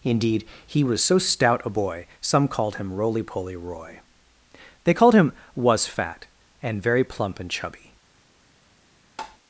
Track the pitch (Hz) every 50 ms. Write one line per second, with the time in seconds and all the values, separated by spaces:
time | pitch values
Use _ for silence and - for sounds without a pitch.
0 | - 135 117 113 113 117 110 107 - - - - - - - 151 143 127 113 95
1 | - - 180 185 185 - - - 135 120 120 123 - 117 98 107 101 92 82 87
2 | 87 - - _ - - - 143 143 135 - - 110 107 98 - 104 95 92 98
3 | 107 113 110 113 107 - - 101 92 92 92 87 87 87 85 82 82 82 87 -
4 | _ _ _ _ _ _ _ _ _ _ - - - - _ _ _ 170 170 -
5 | 226 247 220 220 165 127 - - - - - - 120 120 113 104 - - - -
6 | 95 82 85 - - _ _ _ _ _ _ _ - 120 110 101 90 117 120 127
7 | 131 - - - 113 98 90 - 92 87 - - - 85 - - - _ _ _
8 | _ _ _ _ _ _ _ _ _ _ _ _ _ _ _ _ _ _ _ _
9 | _ _ _ - - - - _ _